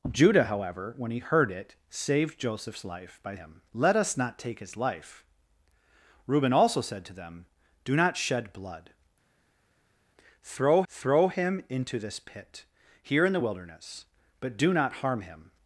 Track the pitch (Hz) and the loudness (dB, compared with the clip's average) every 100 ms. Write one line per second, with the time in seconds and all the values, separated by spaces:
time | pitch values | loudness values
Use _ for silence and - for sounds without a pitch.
0 | - - 175 196 113 101 92 90 101 120 | -6 6 6 6 2 -2 -6 -8 -12 -8
1 | 117 120 - 160 120 92 - - _ - | -6 -6 0 2 2 -2 -12 -20 _ -8
2 | - 143 156 - 123 110 - - - 87 | 0 0 0 -4 -6 -6 -10 -12 -12 -12
3 | 90 - 101 98 80 80 _ 113 160 208 | -14 -14 -12 -12 -16 -20 _ 0 2 2
4 | 196 - 123 - 120 110 98 107 127 85 | 0 -2 -4 -6 -12 -10 -14 -4 -4 -4
5 | - - _ _ _ _ _ _ _ _ | -14 -20 _ _ _ _ _ _ _ _
6 | _ _ - 143 131 135 190 139 - 101 | _ _ 0 2 4 6 4 2 -4 -10
7 | 87 95 85 85 90 _ _ _ - 147 | -12 -14 -14 -14 -20 _ _ _ -2 2
8 | 175 - - 123 110 - 95 82 80 _ | 2 0 -2 -2 -4 -12 -12 -14 -18 _
9 | _ _ _ _ _ _ _ _ _ _ | _ _ _ _ _ _ _ _ _ _
10 | _ _ - _ - - 135 170 185 - | _ _ -20 _ -16 0 4 6 4 -4
11 | 131 147 185 185 180 190 - 131 127 120 | 4 6 6 2 -2 -2 -4 -4 -4 -4
12 | 104 - - 101 - - _ _ _ _ | -6 -10 -14 -18 -18 -20 _ _ _ _
13 | - 143 185 185 117 92 87 80 - - | -2 2 2 2 -2 -4 -10 -18 -16 -18
14 | - _ _ _ 131 107 160 175 135 - | -18 _ _ _ -10 0 2 4 0 0
15 | 135 120 90 78 80 _ | -2 -2 -6 -18 -20 _